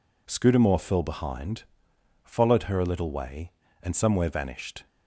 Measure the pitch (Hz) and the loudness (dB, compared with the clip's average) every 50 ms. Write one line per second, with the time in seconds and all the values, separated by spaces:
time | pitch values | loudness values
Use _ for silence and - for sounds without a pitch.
0 | _ _ _ _ _ - - - - 127 123 123 117 101 92 85 - - 98 90 | _ _ _ _ _ -12 -8 2 4 4 6 6 6 6 4 2 0 -2 -2 -2
1 | 80 80 76 - 82 71 64 62 71 92 113 - - _ _ _ _ _ _ _ | -2 -2 -6 -8 -8 -8 -8 -8 -8 -8 -10 -10 -12 _ _ _ _ _ _ _
2 | _ _ _ _ _ - - - 117 117 120 110 - 98 98 92 90 87 87 82 | _ _ _ _ _ -10 0 2 4 4 4 2 2 -2 -2 0 0 -2 -2 -4
3 | 87 80 69 69 65 65 67 73 85 - _ _ _ _ _ _ - 92 87 - | -4 -6 -6 -8 -8 -8 -10 -12 -12 -14 _ _ _ _ _ _ -8 -6 -4 0
4 | - 110 104 92 85 82 - 76 69 65 62 - - - - - - _ _ _ | 0 2 2 2 0 0 -2 -4 -6 -6 -10 -14 -16 -16 -16 -18 -20 _ _ _
5 | _ | _